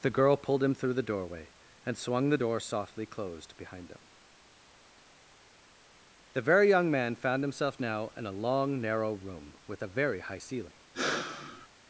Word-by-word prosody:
The 135 Hz, -, +3 dB
girl 135 Hz, +2 st, +6 dB
pulled 140 Hz, -1 st, 0 dB
him 135 Hz, 0 st, +4 dB
through 130 Hz, -1 st, -1 dB
the 130 Hz, -, +1 dB
doorway, 90 Hz, -7 st, -6 dB, 0.4 s
and -, -, -2 dB
swung 125 Hz, +3 st, 0 dB
the 150 Hz, -, +5 dB
door 115 Hz, -4 st, 0 dB
softly 110 Hz, -1 st, -5 dB
closed 90 Hz, -8 st, -10 dB
behind 90 Hz, -2 st, -15 dB
them. -, -, -18 dB, 2.3 s
The -, -, -1 dB
Very 205 Hz, +1 st, +7 dB
Young 180 Hz, -3 st, +6 dB
Man 125 Hz, -5 st, +1 dB
found 130 Hz, +3 st, 0 dB
himself 140 Hz, 0 st, -2 dB
now 110 Hz, -3 st, -3 dB
in 115 Hz, -, -9 dB
a 100 Hz, -, -6 dB
long, 130 Hz, +7 st, 0 dB
narrow 110 Hz, -1 st, -1 dB
room 95 Hz, -7 st, -13 dB
with -, -, -9 dB
a -, -, -5 dB
very -, -, 0 dB
high -, -, -9 dB
ceiling. -, -, -9 dB
120 Hz, 160 wpm, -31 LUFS, 105-135 Hz, 2.3 s, Very